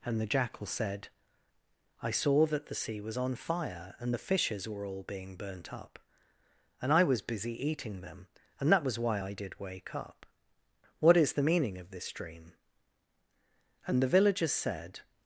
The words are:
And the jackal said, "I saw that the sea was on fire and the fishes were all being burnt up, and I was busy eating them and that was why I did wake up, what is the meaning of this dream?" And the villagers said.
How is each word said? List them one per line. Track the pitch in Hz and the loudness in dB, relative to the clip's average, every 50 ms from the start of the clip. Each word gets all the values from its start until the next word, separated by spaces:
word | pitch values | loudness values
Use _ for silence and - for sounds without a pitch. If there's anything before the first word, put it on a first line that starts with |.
| - | -2
And | 123 113 110 | -2 -2 -2
the | 110 | 0
jackal | 104 - 135 127 113 - - 104 | 0 0 0 0 -2 -4 -10 -8
said, | - - - 110 98 98 101 - - _ _ _ _ _ _ _ _ _ _ _ _ _ _ _ _ _ _ | -8 -4 -4 -2 -2 -2 -6 -8 -14 _ _ _ _ _ _ _ _ _ _ _ _ _ _ _ _ _ _
"I | - 117 | -4 -2
saw | 110 - - 147 139 147 156 | -2 2 2 4 6 6 6
that | 151 151 143 - | 4 2 -4 -4
the | - - | -6 -8
sea | - - - 110 104 | -6 -4 -4 -6 -4
was | 104 110 107 | -4 -4 -2
on | 123 127 131 127 | 0 0 0 -2
fire | - - - 165 175 165 113 92 85 90 92 - - | -4 -2 -2 -2 -2 -2 -4 -6 -8 -10 -12 -12 -6
and | 123 123 | -2 -2
the | 120 113 | -2 -2
fishes | - - 190 185 - - 107 98 92 113 | 0 0 0 0 0 -2 -4 -4 -4 -6
were | 104 101 101 | -6 -4 -4
all | 98 95 95 | -4 -6 -6
being | 92 - 101 95 95 95 95 | -6 -6 -8 -8 -8 -10 -10
burnt | 90 101 98 95 92 87 - | -8 -8 -8 -8 -8 -10 -10
up, | 127 110 90 - _ - _ _ _ _ _ _ _ _ _ _ _ _ _ _ _ _ | -10 -10 -12 -14 _ -20 _ _ _ _ _ _ _ _ _ _ _ _ _ _ _ _
and | 127 131 | 0 4
I | 147 170 | 4 4
was | 180 151 131 110 | 6 4 4 2
busy | - - 120 101 98 120 | 0 -4 -6 -4 -4 -6
eating | 117 123 135 151 156 - - 117 101 92 | -4 -2 -2 -2 -2 -4 -6 -8 -8 -6
them | 85 87 82 - 95 _ _ - _ _ _ - | -8 -10 -12 -14 -16 _ _ -20 _ _ _ -2
and | 139 147 | 2 4
that | 196 175 | 4 4
was | 147 131 110 117 | 2 -2 -2 0
why | 117 117 107 101 | 0 0 0 0
I | 95 98 101 | -2 -4 -6
did | - 101 92 - - | -6 -8 -10 -8 -8
wake | 101 92 92 98 _ - - | -8 -8 -8 -10 _ -8 -8
up, | 147 - - - _ - _ _ _ _ _ _ _ _ _ _ _ _ _ _ _ | -8 -8 -8 -14 _ -20 _ _ _ _ _ _ _ _ _ _ _ _ _ _ _
what | 151 165 175 | 8 8 8
is | 175 156 - - | 8 6 4 4
the | 147 139 | 2 2
meaning | 147 170 175 143 104 92 | 4 4 4 2 0 -2
of | 92 90 90 | -6 -10 -10
this | 95 90 - - | -10 -10 -10 -10
dream?" | - - 92 82 82 82 82 80 - _ _ _ _ _ _ _ _ _ _ _ _ _ _ _ _ _ _ _ _ _ _ _ _ _ - | -8 -8 -10 -10 -10 -14 -18 -20 -20 _ _ _ _ _ _ _ _ _ _ _ _ _ _ _ _ _ _ _ _ _ _ _ _ _ -4
And | - 165 127 | 0 2 2
the | 131 | 4
villagers | 127 160 190 202 208 190 - 170 151 | 6 6 6 6 6 4 2 0 -2
said. | - - - 127 92 80 85 87 - - - _ _ _ _ | -2 -2 -2 -2 -2 -4 -8 -12 -14 -18 -20 _ _ _ _